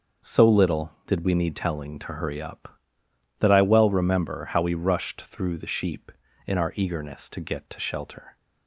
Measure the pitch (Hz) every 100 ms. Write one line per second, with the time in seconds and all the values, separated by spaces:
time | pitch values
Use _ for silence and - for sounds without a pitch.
0 | _ _ - - 113 104 90 80 80 _
1 | - 90 87 87 85 78 85 76 73 73
2 | - 78 80 73 78 - - _ _ _
3 | _ _ _ _ 104 139 98 110 110 95
4 | 90 92 82 78 76 87 87 85 90 87
5 | - - - - 92 82 - - 90 76
6 | - - _ _ - 95 82 - 95 82
7 | 73 71 - - 82 71 _ - - 76
8 | 71 - - _ _ _